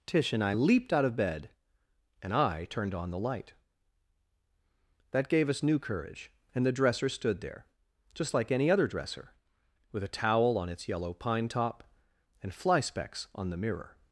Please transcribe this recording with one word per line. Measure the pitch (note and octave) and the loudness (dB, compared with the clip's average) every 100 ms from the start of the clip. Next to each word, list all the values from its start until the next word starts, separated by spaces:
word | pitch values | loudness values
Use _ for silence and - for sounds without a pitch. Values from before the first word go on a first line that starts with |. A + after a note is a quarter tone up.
Tish | - E3+ - | 2 0 2
and | A2+ | 2
I | G2+ | 2
leaped | G#2 D3+ B3 B3 | 4 4 4 4
out | D#3 | 2
of | C3+ | 2
bed | A#2 F#2+ D#2 - _ _ _ _ _ _ _ | 0 -2 -2 -10 _ _ _ _ _ _ _
and | F#2+ | -4
I | A#2+ C3 D#2+ | 0 0 -2
turned | E2+ - G2+ | -6 -4 -4
on | F#2 F2 | -4 -6
the | F2+ | -6
light. | A#2 A#2+ - _ _ _ _ _ _ _ _ _ _ _ _ _ _ _ _ | -6 -6 -10 _ _ _ _ _ _ _ _ _ _ _ _ _ _ _ _
That | C3 C3+ | -2 2
gave | D#3+ C#3+ | 2 2
us | C#3 | 2
new | D3 D3+ | 2 2
courage, | - F#2 C#2+ - - _ _ | 0 -6 -6 -14 -18 _ _
and | B2 | 0
the | B2+ | 0
dresser | B2+ C3 A#2 C3+ | 4 2 2 -4
stood | - A#2 F#2 | -2 -2 -2
there, | - - - _ _ _ _ | -6 -12 -20 _ _ _ _
just | - D#3 | -8 -2
like | C3+ A2+ | -2 0
any | B2+ D3 | 2 4
other | G3+ C3 | 4 2
dresser, | E2+ C#2+ - - _ _ _ _ _ _ | -2 -8 -12 -16 _ _ _ _ _ _
with | G#2+ | -6
a | G2 | -6
towel | - A2 A2+ A#2+ A2 | -2 2 4 4 2
on | F2 | -2
its | E2+ - | -6 -4
yellow | F2+ F2 | -4 -4
pine | F2 A#2+ A2+ A2+ | -4 -2 0 0
top | B2+ A#2 - - _ _ _ _ _ | 0 -2 -4 -20 _ _ _ _ _
and | G2 | -12
fly | - F#3 F3 | -4 2 2
specks | - - - - - | 2 -6 -8 -10 -12
on | - F#2 | -6 -6
the | F2 | -4
mirror. | A2 F2 - - _ | -4 -6 -10 -20 _